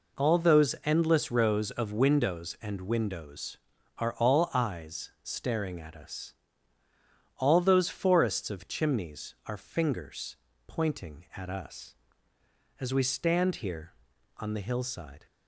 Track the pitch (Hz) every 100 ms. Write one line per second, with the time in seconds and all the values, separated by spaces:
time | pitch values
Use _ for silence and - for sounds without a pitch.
0 | _ - 143 170 165 151 143 - - 160
1 | 160 160 - 120 110 104 107 - 107 107
2 | 135 147 110 85 85 - 107 98 95 117
3 | 107 90 73 73 - - _ _ _ -
4 | 117 - 120 143 170 127 113 87 78 -
5 | - _ - - 131 113 98 87 80 76
6 | 73 - - _ _ _ _ _ _ _
7 | _ _ _ _ 131 170 180 185 180 -
8 | 190 180 117 - - 95 - - 151 127
9 | 82 73 - _ - 104 - - 160 98
10 | 76 - - - _ _ - - 160 147
11 | 82 73 - - 90 95 80 - - _
12 | _ _ _ _ _ _ _ _ 127 135
13 | 131 - 165 170 185 175 98 80 85 _
14 | _ _ _ - 107 107 98 123 123 -
15 | 73 71 _ _